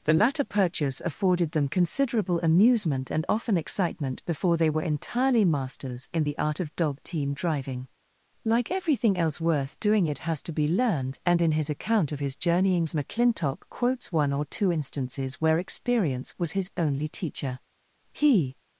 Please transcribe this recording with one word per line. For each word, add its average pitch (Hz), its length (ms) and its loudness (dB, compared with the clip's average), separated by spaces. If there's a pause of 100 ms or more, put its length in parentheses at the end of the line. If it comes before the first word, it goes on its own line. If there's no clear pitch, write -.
The 165 120 2
latter 226 320 2
purchase 165 560 0
afforded 175 500 0
them 143 160 0
considerable 190 720 0
amusement 165 720 2
and 156 180 -2
often 208 300 0
excitement 156 680 -2
before 170 280 0
they 160 140 2
were 156 140 -2
entirely 240 600 0
masters 135 720 -2
in 156 120 0
the 143 140 -2
art 151 220 -2
of 156 160 -6
dog 147 260 -2
team 143 300 -2
driving. 139 560 -4 (560)
Like 233 260 0
everything 269 460 0
else 165 240 0
worth 156 400 0
doing, 208 260 2
it 147 140 -2
has 160 240 -2
to 170 80 -4
be 151 160 0
learned, 160 560 0
and 175 160 2
in 165 120 2
his 151 180 0
account 185 420 0
of 139 80 -6
his 139 160 -2
journeyings 175 560 0
McClintock 170 680 0 (100)
quotes - 420 -2
one 143 220 2
or 143 100 0
two - 260 -2
instances 135 680 -2
where 160 220 2
experience 180 800 -2
was 170 140 -2
his 190 240 -2
only 151 320 0
teacher. 139 520 -6 (520)
He 196 460 2 (220)